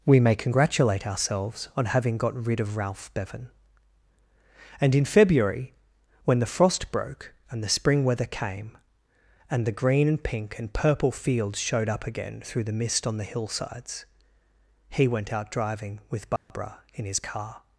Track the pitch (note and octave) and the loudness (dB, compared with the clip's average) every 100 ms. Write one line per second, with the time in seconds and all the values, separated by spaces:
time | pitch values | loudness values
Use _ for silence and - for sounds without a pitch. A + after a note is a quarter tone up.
0 | - C3+ A#2+ G#2+ B2 B2 D3+ - B2 G2 | 8 8 8 4 2 2 2 4 2 2
1 | G#2+ F#2+ - G2+ G2+ - - - A#2 C3 | -4 -4 -4 -4 -6 -8 -8 -4 0 0
2 | A#2+ A2+ A#2 B2 A#2 A#2 G#2 G#2+ G2 F#2+ | 0 -2 -2 -2 -4 -2 -2 -4 -6 -8
3 | - - G2 - B2 _ _ _ _ _ | -10 -8 -8 -10 -16 _ _ _ _ _
4 | _ _ _ _ _ _ - - C#3+ C3+ | _ _ _ _ _ _ -20 0 4 4
5 | C#3 G#3+ G#3 D3 G2+ A#2 B2+ _ _ _ | 6 6 6 6 2 -2 -10 _ _ _
6 | _ _ - B2 A2+ - F#3 - - G#2 | _ _ 2 2 2 4 4 4 -4 -4
7 | A2 C#3 - _ _ A#2 G#2+ - D3 C#3+ | -6 -12 -18 _ _ -8 -4 2 4 4
8 | C3 A#2+ A#2 - G#2+ F#2+ A2 - _ _ | 2 0 -2 -4 -6 -8 -12 -16 _ _
9 | _ _ _ _ _ C3 A2+ G#2 B2+ C#3 | _ _ _ _ _ -2 -2 0 2 4
10 | D3 D#3 - A2+ G#2+ - A#2 - D#3 C#3+ | 4 2 -2 -6 -8 -10 -6 0 2 4
11 | C3+ - - A#2+ G#2 G2+ - A#2+ A2 G#2 | 0 0 -2 0 -2 -4 -2 -2 0 -4
12 | - A2 G2+ A2 - B2 G#2+ A2 A#2 - | -6 -8 -10 -12 -6 -4 -4 -4 -2 -2
13 | A#2+ A2 G2 A#2+ G#2+ - - A#2+ - - | -2 -4 -6 -6 -6 -6 -8 -10 -12 -14
14 | - _ _ _ _ _ _ _ _ - | -16 _ _ _ _ _ _ _ _ 2
15 | C3 A#2 G2+ A2 G#2+ B2+ G#2+ G#2+ G#2 G#2 | 2 2 -2 -6 -4 -4 -4 -4 -8 -12
16 | _ A2+ - A#2+ _ - G2+ - _ - | _ -10 -4 -6 _ -10 -10 -14 _ -10
17 | G2+ F#2+ - G#2+ G#2+ - _ | -6 -6 -6 -8 -10 -14 _